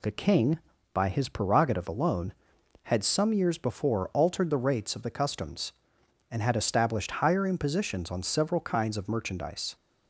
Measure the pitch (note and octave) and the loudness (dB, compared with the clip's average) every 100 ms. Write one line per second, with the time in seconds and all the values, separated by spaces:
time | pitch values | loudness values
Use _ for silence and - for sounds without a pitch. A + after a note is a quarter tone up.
0 | G#2+ - - F#3 A#2+ D#3 _ _ _ F#2 | -6 -2 4 4 4 0 _ _ _ 0
1 | F#2+ C#3+ C3 - G2 A#2+ D#3 F#2 F2 F#2+ | 0 0 -2 -2 4 4 4 0 -2 -2
2 | E3 G2 E2+ - _ _ _ _ - A#2 | -2 0 -4 -8 _ _ _ _ -2 0
3 | - - G#3 G#3+ F3+ D#3+ B2 - D3 G#2 | 0 0 2 2 2 0 -4 -2 0 0
4 | F#2 C#3 E3+ F3 F3 C#3+ B2+ B2 G#2 A2 | 0 2 2 2 0 2 2 0 -2 -6
5 | A2+ - C#3+ - D#2 D#2 - _ _ _ | -6 -2 -2 -2 -8 -6 -10 _ _ _
6 | _ _ _ A#2+ A2 A2+ - A#2 A#2 A2+ | _ _ _ -2 0 0 2 2 2 0
7 | - - D3+ F#3 F#3+ F3+ D3 E3+ G#3+ F#2+ | -4 0 2 2 0 0 0 -2 -2 -4
8 | E2+ F#2 F2 - D#3 F3 - A#2 A2 G#2+ | -4 -6 -2 -2 0 -2 0 0 0 -2
9 | F#2+ A2+ - F#2 D2 - - - _ _ | -2 -4 -4 -6 -6 -8 -10 -12 _ _